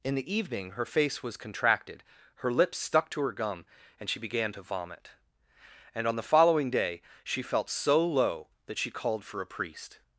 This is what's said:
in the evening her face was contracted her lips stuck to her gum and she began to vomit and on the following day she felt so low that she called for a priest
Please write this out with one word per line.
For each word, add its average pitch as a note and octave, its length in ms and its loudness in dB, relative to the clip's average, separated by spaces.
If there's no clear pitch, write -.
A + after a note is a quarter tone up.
in C3+ 120 0
the C3+ 180 -4
evening B2 380 -4
her A#2 140 -4
face D3 360 0
was A#2 160 -8
contracted A2 640 0
her B2+ 160 0
lips - 260 4
stuck - 340 2
to D3+ 100 -4
her C3+ 100 0
gum G2+ 340 -4
and G#2 100 -8
she - 100 -6
began A2 320 -2
to G2 100 -12
vomit F2 500 -8
and A#2 140 -2
on A2+ 80 0
the A#2 60 -2
following D#3 480 6
day F#2+ 320 0
she - 180 -6
felt - 280 -2
so D#3+ 360 4
low A2+ 420 0
that G#2+ 120 -8
she A#2+ 120 -4
called A2 340 -4
for G2+ 180 -10
a F#2 40 -6
priest - 540 -10